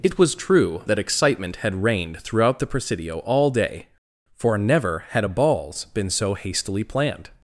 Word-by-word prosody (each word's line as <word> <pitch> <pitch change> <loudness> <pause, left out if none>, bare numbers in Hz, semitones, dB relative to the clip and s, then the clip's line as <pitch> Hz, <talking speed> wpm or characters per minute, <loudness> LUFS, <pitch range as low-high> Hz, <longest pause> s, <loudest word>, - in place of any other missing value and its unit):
It 190 -1 +2
was 180 -7 +6
true - - +2
that - - +1
excitement 90 -1 +1
had 95 -3 -3
reigned 90 -8 -1
throughout 115 +3 +2
the - - -1
Presidio 85 -10 -5
all 145 +1 +3
day, 120 - -2 0.4
for 115 -2 0
never 105 - +1
had 115 -3 +1
a - - +1
balls 95 - 0
been 100 -4 -4
so 100 +2 +1
hastily 100 +2 -3
planned. 135 +6 -3
105 Hz, 170 wpm, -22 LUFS, 95-130 Hz, 0.4 s, was